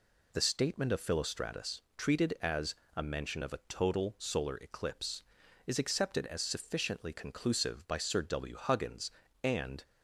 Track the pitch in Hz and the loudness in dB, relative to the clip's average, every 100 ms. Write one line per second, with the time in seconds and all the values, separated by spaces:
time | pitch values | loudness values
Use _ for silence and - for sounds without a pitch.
0 | _ _ _ 82 - - 139 - 131 95 | _ _ _ 0 0 2 0 2 0 2
1 | - 82 71 - 57 53 - - _ - | 2 2 2 -2 -4 -4 -8 -10 _ -2
2 | - 151 165 - 82 78 76 - _ - | 2 4 4 2 0 0 0 -6 _ -4
3 | 76 73 73 80 69 73 _ - 92 95 | -2 -2 -2 -4 -4 -6 _ 2 4 4
4 | 98 - - - 73 65 - - 76 - | 0 -2 -2 0 0 -4 -10 -4 -4 -4
5 | - - - _ - - - 127 135 - | -6 -6 -12 _ -20 -10 -2 0 2 2
6 | 196 - - - - - - 165 - 101 | 2 2 -2 -4 -2 -4 -2 -2 0 -2
7 | 85 - 71 - 123 113 - 60 - 80 | -4 -6 -10 -2 0 2 0 -2 -4 -2
8 | - 101 76 71 65 - - 123 62 58 | 2 2 2 -2 -2 -4 2 2 2 -4
9 | - - _ _ 131 110 65 67 - _ | -10 -12 _ _ 0 0 -2 -8 -12 _